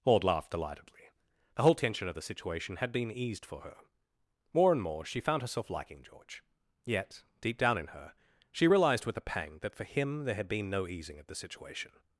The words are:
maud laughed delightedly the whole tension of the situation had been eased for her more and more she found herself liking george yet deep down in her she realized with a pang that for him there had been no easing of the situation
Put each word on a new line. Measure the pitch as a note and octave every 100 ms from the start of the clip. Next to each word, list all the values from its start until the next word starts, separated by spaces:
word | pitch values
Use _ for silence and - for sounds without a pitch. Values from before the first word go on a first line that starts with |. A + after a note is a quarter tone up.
maud | - G#2+
laughed | F#2 E2 -
delightedly | E2+ D2+ D2 - - - _ _ _ _
the | -
whole | D#3
tension | E3 A#2 G#2 F#2
of |
the | D#2+
situation | - - F#2 E2 - F2+
had | B2
been | B2 A#2
eased | B2 B2 G2+
for | - C#2+
her | D2+ - _ _ _ _ _ _ _
more | D#3+ F#3
and | D3+
more | F2 D#2
she | - B2
found | - D3+
herself | A#2+ - -
liking | E2 - D2
george | B1+ F2 - - _ _ _ _ -
yet | G#2 F#2+ - _ _
deep | A#2 A#2
down | B2 A2
in | D#2+
her | D2+ C#2+ _ _ _ _
she | - E3
realized | G3 E3 A#2+ A#2+
with | -
a | -
pang | - D2+ D#2
that | G#2+
for | -
him | G#2 C#3+ C#3 D3+
there | C3+
had | G#2 F#2+
been | G#2+ G2
no | G2 F2+
easing | F2 D#2 D2
of | -
the |
situation | - F2+ - D2+ D2+ - _ _